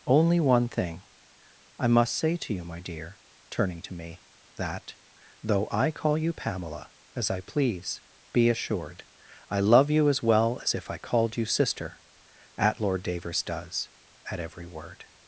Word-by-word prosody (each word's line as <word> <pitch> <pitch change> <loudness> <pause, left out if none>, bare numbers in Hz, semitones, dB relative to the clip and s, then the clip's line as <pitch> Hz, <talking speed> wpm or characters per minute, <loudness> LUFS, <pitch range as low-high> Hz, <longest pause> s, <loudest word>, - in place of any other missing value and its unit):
Only 165 +6 +6
one 125 -6 +4
thing 90 -5 -4 0.7
I - - +1
must 120 0 +5
say 160 +1 +1
to 120 - -4
you, 90 -3 -6
my 85 0 -9
dear," 85 0 -10 0.3
turning 85 -3 -2
to - - -9
me, 85 0 -11 0.3
"that - - -6 0.5
though 105 -1 +1
I 125 +9 +2
call 150 0 0
you 165 +1 0
Pamela, 90 - -7 0.2
as - - 0
I 95 -1 -2
please, 100 - -2 0.3
be 120 -1 +5
assured, 120 - -3 0.4
I 100 - 0
love 120 +8 +7
you 150 -1 +5
as 140 - +1
well 115 +1 +4
as - - +2
if - - -6
I - - -5
called 115 -1 0
you 115 - 0
sister, - - 0 0.6
at 110 +1 +2
Lord 95 -4 -1
Davers 85 -1 -2
does, - - -5 0.4
at 95 - -5
every 85 +1 -9
word." 80 -1 -13
110 Hz, 165 wpm, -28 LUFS, 90-125 Hz, 0.7 s, love